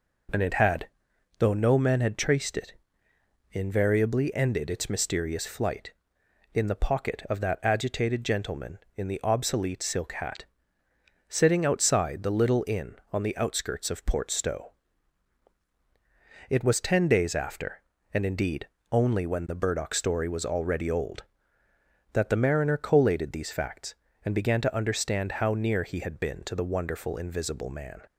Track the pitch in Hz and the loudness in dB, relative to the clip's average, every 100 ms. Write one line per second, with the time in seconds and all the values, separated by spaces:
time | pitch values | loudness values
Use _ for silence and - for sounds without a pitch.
0 | _ _ - 104 92 - 104 87 - _ | _ _ -4 0 0 4 4 4 -8 _
1 | _ _ _ _ 110 104 113 135 131 127 | _ _ _ _ 2 4 4 4 4 2
2 | 117 107 - 143 - - - - _ _ | 2 0 0 0 0 -8 -10 -20 _ _
3 | _ _ _ _ _ 98 95 104 101 107 | _ _ _ _ _ -6 0 2 4 4
4 | 110 123 143 - 131 101 76 90 - 101 | 4 2 0 0 0 0 -2 -6 -4 -4
5 | - 90 82 80 - - 104 - - _ | 0 -2 -2 -4 -6 -2 -2 -2 -12 _
6 | _ _ _ _ _ 113 104 98 - 135 | _ _ _ _ _ -2 0 0 2 2
7 | - - - 101 98 - 110 107 127 - | -2 -6 -6 -2 -2 0 0 0 -2 -2
8 | 117 120 120 104 101 73 62 82 _ - | -2 -2 0 -2 -2 -8 -10 -14 _ -8
9 | 95 98 110 113 - 123 95 90 - 95 | -6 -2 0 0 2 0 -2 -4 -4 -4
10 | 85 - 76 - - _ _ _ _ _ | -4 -8 -8 -10 -18 _ _ _ _ _
11 | _ _ _ - 160 175 156 - - 117 | _ _ _ 2 4 4 2 2 4 4
12 | 80 73 98 104 117 123 - 104 64 - | 2 -2 -2 2 4 2 0 -4 -6 -14
13 | _ 104 107 - 117 - - 65 - - | _ -4 -2 -2 -2 -2 -6 -6 -6 -2
14 | - - - - - - - _ _ _ | 0 -2 -2 -2 -2 -4 -10 _ _ _
15 | _ _ _ _ _ _ _ _ _ _ | _ _ _ _ _ _ _ _ _ _
16 | _ _ _ - - 131 123 117 - 180 | _ _ _ -20 -2 2 2 2 2 2
17 | 175 107 85 78 67 - - - _ _ | 6 4 4 -2 -4 -6 -10 -10 _ _
18 | _ 104 98 95 95 71 - _ _ 120 | _ -2 -2 0 -2 -2 -10 _ _ 2
19 | 123 107 87 87 85 87 92 82 78 - | 2 0 -2 -4 -4 -2 0 -2 -2 -2
20 | 92 85 85 82 - 87 82 82 82 82 | 0 0 -2 -2 -2 -2 0 0 0 0
21 | 73 - - _ _ _ _ _ _ _ | -2 -8 -18 _ _ _ _ _ _ _
22 | _ 113 104 107 131 151 147 147 - 151 | _ -2 2 2 4 2 2 -2 6 6
23 | 123 85 76 80 73 - 69 - - - | 6 2 -2 -6 -6 -6 -6 -8 -16 -16
24 | _ _ 107 104 110 113 - 113 110 107 | _ _ -2 0 2 2 2 0 -2 -2
25 | - 101 98 - 110 110 113 101 87 87 | -2 0 -2 0 0 2 2 0 0 -4
26 | 85 78 78 - - 90 90 92 85 80 | -6 -4 -6 -6 -8 -4 -2 -2 -2 -6
27 | 90 57 87 85 78 69 64 71 69 - | -6 -6 -6 -6 -6 -6 -8 -8 -12 -16
28 | - | -20